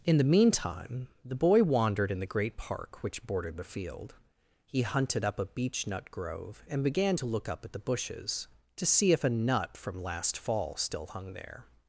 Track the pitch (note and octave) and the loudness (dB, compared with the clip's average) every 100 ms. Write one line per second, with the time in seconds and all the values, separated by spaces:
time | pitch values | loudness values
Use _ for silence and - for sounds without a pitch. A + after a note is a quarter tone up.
0 | - D#3+ C3+ F3+ A#3 - - E2+ - B2 | 6 6 8 8 6 4 -2 -6 -8 -8
1 | B2+ _ B2+ C3 E3+ G#3+ F#3 B2+ A2 G2+ | -10 _ -10 2 6 6 6 6 4 2
2 | G2 F#2 F#2+ G#2+ A2 - - - - - | 0 0 -2 -2 -2 -4 -8 -8 -8 -8
3 | G2+ - - F#2+ E2 D#2+ F#2 - F2 B1 | -6 -6 -4 -4 -4 -8 -8 -8 -8 -10
4 | F#2+ - _ _ _ _ _ C3 A#2+ C#3 | -14 -16 _ _ _ _ _ -2 0 0
5 | C3+ A#2 G#2 - F#2+ - B2 - - F#2+ | 0 0 -2 -4 -6 -4 -4 -4 -6 -8
6 | - - E2+ E2 F2+ G#2 - D3 C#3 F#3 | -8 -10 -8 -8 -10 -14 -6 -2 0 2
7 | G3 F#3 B2 A2 - E2 - G2+ - B2 | 0 0 0 -2 -4 -8 -8 -8 -4 -4
8 | - - - - - _ _ - F3 - | -4 -8 -8 -8 -10 _ _ -4 0 4
9 | G3 E3 C#3 A#2 A#2 B2 E2+ - - F#2 | 4 4 4 2 2 0 -2 -8 -10 -8
10 | F2+ E2+ - - - A2 D#2 - - D#2+ | -6 -4 -4 -4 -2 -2 -2 -6 -6 -6
11 | D#2+ F#2+ F#2+ G2 - - A#2+ _ | -8 -10 -10 -12 -14 -16 -18 _